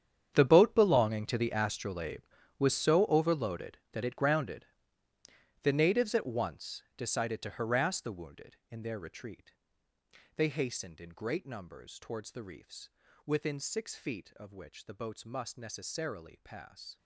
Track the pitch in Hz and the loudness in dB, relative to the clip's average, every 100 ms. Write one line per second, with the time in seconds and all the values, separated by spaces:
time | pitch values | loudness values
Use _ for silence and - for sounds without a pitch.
0 | _ _ _ - 135 165 220 - 208 135 | _ _ _ 4 10 10 10 6 6 6
1 | 107 107 - 117 117 107 107 - 104 87 | 6 0 -2 -2 0 0 -2 -2 -6 -4
2 | 80 69 _ _ _ _ 135 - - 165 | -6 -8 _ _ _ _ 0 2 4 4
3 | 208 156 160 160 110 87 - - _ 113 | 6 4 2 0 -2 -4 -8 -14 _ -4
4 | 123 - 139 156 107 76 _ _ _ _ | -4 0 2 2 0 -10 _ _ _ _
5 | _ _ - - _ _ 147 143 160 214 | _ _ -20 -20 _ _ 0 4 4 4
6 | 226 226 127 117 92 71 - - _ - | 2 0 0 -2 -2 -4 -14 -14 _ -8
7 | 120 - 113 110 107 - 113 123 160 - | -4 -2 -2 -2 -6 -4 0 2 0 -2
8 | 120 90 80 - - _ _ 113 110 110 | -6 -8 -10 -14 -20 _ _ -10 -8 -8
9 | 80 - 120 85 _ _ _ _ _ _ | -10 -10 -12 -14 _ _ _ _ _ _
10 | _ - _ - 156 147 127 - 92 78 | _ -20 _ -2 -2 0 -4 -6 -12 -14
11 | 85 82 110 151 139 113 87 69 60 - | -16 -8 -6 -6 -6 -12 -12 -16 -16 -18
12 | - 113 104 - 101 78 _ - - _ | -10 -10 -10 -14 -14 -16 _ -18 -18 _
13 | _ _ - 147 151 143 - - - - | _ _ -4 -4 -2 -6 -6 -6 -8 -10
14 | - 101 - - 104 98 80 - - 101 | -8 -8 -10 -20 -16 -14 -16 -16 -16 -8
15 | 113 - 113 127 120 - 110 - 95 - | -8 -8 -10 -8 -8 -10 -12 -10 -8 -6
16 | 156 95 80 - - 104 - 190 - - | -6 -8 -12 -20 -16 -16 -16 -18 -20 -20